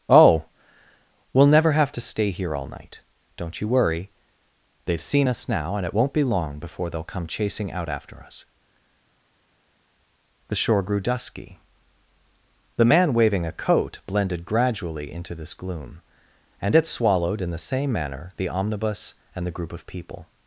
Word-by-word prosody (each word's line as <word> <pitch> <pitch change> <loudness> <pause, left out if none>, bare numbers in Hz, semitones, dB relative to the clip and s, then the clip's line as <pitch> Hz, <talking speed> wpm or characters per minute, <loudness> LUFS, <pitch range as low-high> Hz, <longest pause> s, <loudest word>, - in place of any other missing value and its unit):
"Oh, 80 0 +9 0.9
we'll 140 +2 +8
never 155 +2 +6
have 145 -2 +3
to 120 - -3
stay 110 -3 +2
here 90 -4 -4
all 70 -2 -6
night! - - -14 0.4
Don't 85 0 -8
you 105 - -2
worry. 100 -7 +1 0.7
They've 85 -2 -2
seen 140 -2 +4
us 125 - -1
now, 85 +6 -2
and 95 -4 -3
it 85 - -6
won't 120 +7 +1
be 150 - +2
long 85 - -2
before 85 +2 -7
they'll 80 -1 -6
come 85 0 -7
chasing 100 +1 -1
out 85 -3 -5
after 75 -2 -8
us." - - -8 2.0
The - - -3
shore 105 -3 +3
grew 100 +1 -2
dusky. 125 +3 -3 1.2
The 115 - +6
man 160 +3 +5
waving 110 -7 +3
a 80 - -5
coat - - 0
blended 95 -4 -2
gradually 100 - -1
into 85 +1 -8
this 80 -2 -3
gloom, 85 -7 -10 0.6
and 100 +7 +1
it 160 0 +6
swallowed 100 - +3
in 90 - -3
the 85 - -5
same 135 +8 0
manner 75 - -5
the 95 - -2
omnibus 105 +3 -2 0.2
and 90 -1 -5
the 90 - -4
group 85 0 -8
of 85 - -11
people. 90 -3 -12
95 Hz, 165 wpm, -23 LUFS, 85-115 Hz, 2.0 s, Oh